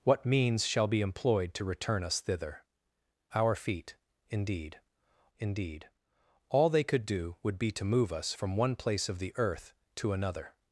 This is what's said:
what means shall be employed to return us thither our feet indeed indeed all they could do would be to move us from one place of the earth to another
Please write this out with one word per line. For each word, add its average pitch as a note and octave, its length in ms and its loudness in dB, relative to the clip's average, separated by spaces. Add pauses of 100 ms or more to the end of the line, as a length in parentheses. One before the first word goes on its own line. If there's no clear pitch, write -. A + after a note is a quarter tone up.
what C3 220 4
means B2 400 4
shall A2 220 2
be G#2+ 140 2
employed G2 520 2
to - 120 -4
return F#2+ 380 -2
us F2 180 -2
thither E2 420 -4 (720)
our A2 220 2
feet - 400 -6 (340)
indeed F#2+ 500 -4 (580)
indeed F#2+ 500 -6 (600)
all D3+ 200 4
they D#3 140 4
could B2 220 0
do F2+ 380 -4
would G2 160 -2
be A2 140 0
to - 120 -6
move A2 260 2
us D#2+ 220 -4
from G2 260 -2
one B2 180 0
place G#2+ 320 -2
of F#2 120 -6
the F#2 160 -6
earth G#2 400 -2 (220)
to G#2 160 -2
another F#2+ 420 -4 (160)